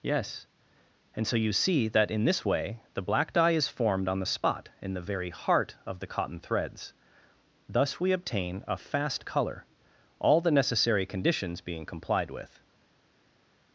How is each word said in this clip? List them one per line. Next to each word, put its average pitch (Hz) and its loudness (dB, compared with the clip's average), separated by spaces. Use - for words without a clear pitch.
Yes; 127 -4
and 110 -2
so 120 0
you 110 2
see 135 2
that 107 4
in 107 0
this 175 2
way 92 0
the 104 -2
black 110 0
dye 170 4
is 160 0
formed 98 0
on 95 0
the 95 -2
spot, - -2
in 95 -4
the 90 -6
very 92 -4
heart - 0
of 95 -6
the 92 -8
cotton 85 -4
threads. - -4
Thus 120 2
we 185 2
obtain 95 -2
a 101 -2
fast - -4
color, 107 -2
all 147 6
the 170 2
necessary 117 2
conditions 92 -2
being 80 -8
complied 87 -2
with. 57 -12